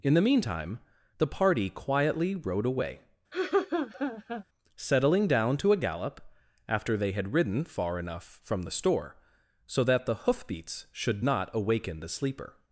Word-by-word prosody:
In 140 +1 +5
the 170 - +7
meantime 120 - +2 0.4
the 155 - +4
party 180 - +3
quietly 155 - +1
rode 105 - -2
away, 130 0 -2 1.7
settling 150 +10 +4
down 125 -2 +3
to 200 +7 +4
a 210 - +6
gallop - - -4 0.4
after 110 +1 0
they 100 -2 0
had 100 0 -4
ridden 155 - +2
far 90 - -3
enough 85 0 -9
from 105 -5 -2
the 85 - -8
store - - 0 0.5
so 130 - +1
that 125 0 +3
the 115 - -3
hoofbeats 90 - -2
should 100 +5 -2
not 140 +1 +1
awaken 110 -7 -1
the 80 - -10
sleeper. 135 +10 -5
125 Hz, 145 wpm, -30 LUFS, 95-155 Hz, 1.7 s, the